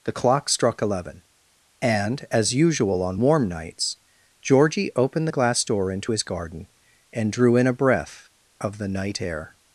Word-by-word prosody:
The -, -, -4 dB
clock -, -, +1 dB
struck -, -, +2 dB
eleven, 100 Hz, -5 st, -4 dB, 0.6 s
and, 110 Hz, -, -1 dB
as 115 Hz, +2 st, +2 dB
usual 140 Hz, -, +2 dB
on 95 Hz, +3 st, -4 dB
warm 135 Hz, -, +3 dB
nights 80 Hz, -1 st, -5 dB, 0.4 s
Georgie 155 Hz, +8 st, +3 dB
opened 145 Hz, +6 st, 0 dB
the 160 Hz, -, -2 dB
glass 120 Hz, -5 st, +2 dB
door 95 Hz, -2 st, -2 dB
into 100 Hz, +5 st, -5 dB
his 110 Hz, -2 st, +1 dB
garden 85 Hz, -4 st, -9 dB, 0.5 s
and 110 Hz, -2 st, -2 dB
drew 120 Hz, +1 st, +4 dB
in 125 Hz, +1 st, +5 dB
a 130 Hz, -, +4 dB
breath 130 Hz, 0 st, -1 dB, 0.3 s
of 105 Hz, -1 st, -6 dB
the 100 Hz, -2 st, -6 dB
night 95 Hz, +1 st, -5 dB
air. 80 Hz, -3 st, -8 dB
110 Hz, 165 wpm, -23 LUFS, 95-130 Hz, 0.6 s, in